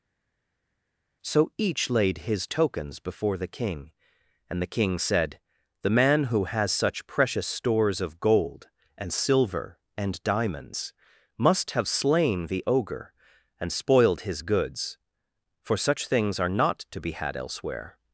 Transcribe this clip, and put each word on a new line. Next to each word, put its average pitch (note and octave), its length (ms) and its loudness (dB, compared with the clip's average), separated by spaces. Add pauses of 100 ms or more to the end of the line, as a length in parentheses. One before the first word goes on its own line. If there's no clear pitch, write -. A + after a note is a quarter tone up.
(1200)
So - 360 2
each G3 320 -2
laid G2+ 360 2
his G#2+ 200 -2
tokens D#2 540 -2
before G2 360 -2
the F2 120 -4
king, D#2+ 440 -6 (560)
and F2+ 140 -2
the F2+ 120 -4
king F#2+ 240 2
said: E2 400 0 (440)
"The G#2 140 2
man C#3+ 280 4
who A2 220 0
has G#2 260 -2
such - 340 -2
precious - 400 -2
stores A2 540 0
of E2+ 200 -6
gold, E2+ 480 2 (280)
and F#2 160 -6
silver, A2 680 0 (200)
and G2+ 260 -4
diamonds, F#2 680 -2 (420)
must D#3+ 360 2
have A#2 180 -2
slain C#3 560 2
the F#2 200 -4
Ogre, A#2 460 -2 (480)
and F2 100 -4
spoiled A#2 520 4
his E2 200 -6
goods, E2 560 -2 (640)
for - 140 0
such - 320 -2
things G#2+ 320 0
are F2+ 80 2
not A#2 420 0
to F2 120 -10
be E2 100 -4
had C#2+ 240 -6
elsewhere." B1+ 600 -8 (160)